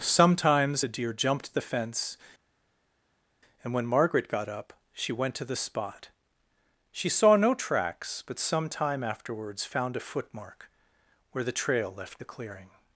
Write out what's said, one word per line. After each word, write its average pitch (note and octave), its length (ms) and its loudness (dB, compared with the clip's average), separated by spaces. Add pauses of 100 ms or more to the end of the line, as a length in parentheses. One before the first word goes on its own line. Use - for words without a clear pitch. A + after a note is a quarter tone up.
Sometimes D3 800 4
a C#3 60 0
deer A#2 260 -4
jumped C3 420 -2
the C#3 60 2
fence, - 560 -6 (1500)
and B2 120 -4
when A#2+ 100 0
Margaret C3+ 420 4
got G#2 220 -4
up G#2 240 -10 (180)
she - 220 -6
went B2+ 220 -2
to C3+ 100 -6
the B2 100 -6
spot. - 540 -6 (840)
She - 200 -4
saw G#3+ 260 8
no A3 160 4
tracks, - 720 -2
but - 140 -8
some D#3+ 320 -2
time C#3+ 320 -2
afterwards G#2+ 640 -6
found B2+ 300 -4
a - 100 -6
footmark - 640 -10 (600)
where B2+ 120 -4
the A#2+ 80 -2
trail A2+ 420 0
left F#2+ 260 -12
the B2 60 -12
clearing. G2 460 -12 (260)